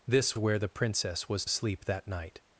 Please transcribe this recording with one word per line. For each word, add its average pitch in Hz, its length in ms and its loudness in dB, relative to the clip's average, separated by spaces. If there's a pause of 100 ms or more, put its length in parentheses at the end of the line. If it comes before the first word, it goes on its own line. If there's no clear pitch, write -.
This 123 300 4
where 107 200 4
the 101 100 0
princess - 600 -2
was 101 200 0
sleep - 360 -2
that 95 240 -4
night. 85 320 -8 (200)